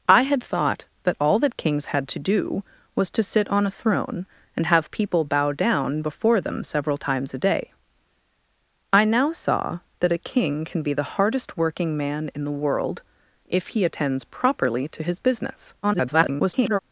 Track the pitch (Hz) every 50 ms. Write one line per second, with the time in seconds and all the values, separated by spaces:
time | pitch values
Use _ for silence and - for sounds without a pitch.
0 | _ - 190 226 262 277 285 254 - - - 175 156 139 - - - _ _ _
1 | _ 180 160 _ 147 147 175 226 285 269 - - - 160 147 147 - - - 143
2 | 139 - - 147 143 190 208 214 - - - 202 - _ - _ _ _ _ -
3 | 196 - - - 214 - - 214 208 - 196 202 202 196 - - - 226 190 135
4 | - - - 170 185 _ _ _ _ _ _ - 165 156 175 165 156 - - -
5 | 208 - - 170 156 147 147 143 143 147 143 139 180 233 208 147 135 131 143 156
6 | 151 196 - - - 226 233 202 156 - - 69 - - - 151 143 151 143 -
7 | - - 135 127 139 139 - 127 - 196 175 - - _ _ _ _ _ _ _
8 | _ _ _ _ _ _ _ _ _ _ _ _ _ _ _ _ _ _ - 202
9 | 214 214 220 240 277 311 330 - - - 131 - - - - 175 _ _ _ _
10 | - 175 - - _ - - 262 196 147 143 151 160 - - 165 143 147 143 147
11 | 143 - - - 196 214 226 262 - - - - 165 160 - - 175 160 156 147
12 | 143 143 147 151 160 151 _ 147 143 147 147 143 147 143 131 107 - - 175 -
13 | _ _ _ _ _ _ _ _ _ _ - 185 - - - 214 190 165 - -
14 | 151 139 131 131 - _ - - - 262 277 - - 120 113 127 131 156 - -
15 | 151 165 175 - - 254 247 - - - - - - - - _ - 208 208 175
16 | 131 135 156 160 - - 139 143 180 185 - - 233 214 214 190 _ _